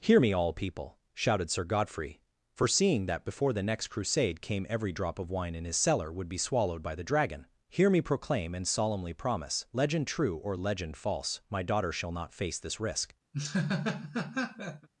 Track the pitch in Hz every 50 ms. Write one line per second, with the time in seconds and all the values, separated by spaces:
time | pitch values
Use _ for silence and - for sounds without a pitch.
0 | - - 226 214 135 107 95 90 87 85 80 - 104 92 - - 71 - - _
1 | _ _ _ - - 123 110 98 87 80 - 98 90 82 107 104 107 - - -
2 | 78 69 - _ _ _ _ _ _ _ _ - 131 127 - - 196 202 156 107
3 | 92 90 85 80 _ 101 - - 139 139 120 101 95 104 110 - - - - 110
4 | 95 - - 160 131 92 80 - - - 107 98 92 - 113 110 110 98 85 -
5 | 95 82 80 - 90 85 92 92 90 85 82 82 85 85 80 - - 170 156 107
6 | 82 78 82 92 95 85 92 87 - - 139 123 107 90 85 82 78 85 78 82
7 | 87 - 143 151 147 95 76 73 - _ _ _ _ _ - - 180 202 190 170
8 | 147 - 143 - - - 147 110 85 82 87 90 92 - - - 107 110 107 98
9 | 90 85 80 - - 127 117 85 76 65 - - - _ - 120 143 147 151 165
10 | 139 - - - 156 107 82 76 - 101 98 90 92 101 107 90 87 78 76 -
11 | - 107 92 71 69 - - - _ _ 107 95 92 85 104 107 98 85 78 -
12 | - 87 85 85 85 - - - 101 85 - - - 82 - - 110 104 - -
13 | - - - _ _ _ - 143 143 - - 190 - - - - - 220 - -
14 | - - - 240 185 - - 262 247 226 - 214 202 175 147 - - - _ _